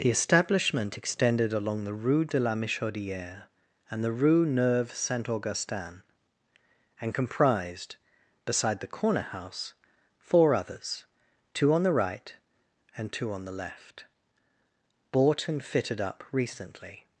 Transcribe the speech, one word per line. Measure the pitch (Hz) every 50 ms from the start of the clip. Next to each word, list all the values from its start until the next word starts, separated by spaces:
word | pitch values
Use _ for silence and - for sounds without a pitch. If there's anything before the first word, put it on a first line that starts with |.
The | - 123
establishment | 113 - - - 170 165 175 - 190 185 - - - 131 107 101 -
extended | - - - - - 131 120 120 117 117 107 110
along | 107 104 107 107 107 101
the | 101 104
Rue | 107 110 127 143 156 160
de | 151 - 135
la | 123 117 110
Michodière | 110 113 107 - - 117 110 104 104 101 98 95 92 90 90 - - - _ _ _ _ _ _ _ _ _
and | 113 110 113
the | 117
Rue | 113 120 139 151 160 170 170
Neuve | 156 131 123 123 123 123 123 120 120 -
Saint | - - - 131 120 110 -
Augustin, | 117 107 101 107 95 - - - 113 101 87 85 87 92 _ _ _ _ _ _ _ _ _ _ _ _ _ _ _ _ _ _ _ -
and | 120 113 -
comprised, | - 131 117 - - 151 135 117 98 90 90 87 90 - - - _ _ _ _ _ _ _ _ _ _
beside | - 113 - - 113 107 95
the | - - -
corner | - - 220 196 117 -
house, | - - 95 92 92 - - - - - _ _ _ _ _ _ _ _
four | _ _ - - 170 165 151 127
others, | 101 90 - - - - - - - - _ _ _ _ _ _ _ _ _ _
two | - 139 143
on | 156 170 185
the | 190 165
right | 123 98 92 95 110 _ - - _ _ _ _ _ _ _ _ _ _ _ _
and | - 110 104
two | - - 131 110
on | 101 95 92
the | 95
left, | 95 95 92 85 - - - - _ - - _ _ _ _ _ _ _ _ _ _ _ _ _ _ _ _ _ _ _ _ _
bought | - 131 135 147 151 - -
and | - 156 143 135
fitted | - - 135 - - 117 104
up | 101 92 - _ - -
recently. | - 131 123 117 - - 98 95 101 - - 92 95 - _ _ _ _